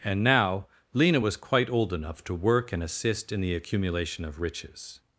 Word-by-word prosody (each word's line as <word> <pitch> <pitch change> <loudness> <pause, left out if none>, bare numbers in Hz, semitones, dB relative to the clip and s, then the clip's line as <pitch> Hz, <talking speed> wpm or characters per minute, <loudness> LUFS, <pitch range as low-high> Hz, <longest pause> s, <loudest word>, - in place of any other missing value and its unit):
And 100 +1 -1
now 105 -7 +4 0.3
Lena 155 +3 +5
was 105 -5 0
quite 125 -2 +1
old 115 -6 0
enough 80 +1 -8
to 90 - -5
work 115 +7 +2
and 85 -3 -3
assist 110 +7 -3
in 105 -3 -2
the 90 -1 -1
accumulation 85 -1 -3
of 80 0 -10
riches. 85 -1 -8
95 Hz, 185 wpm, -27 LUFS, 85-115 Hz, 0.3 s, Lena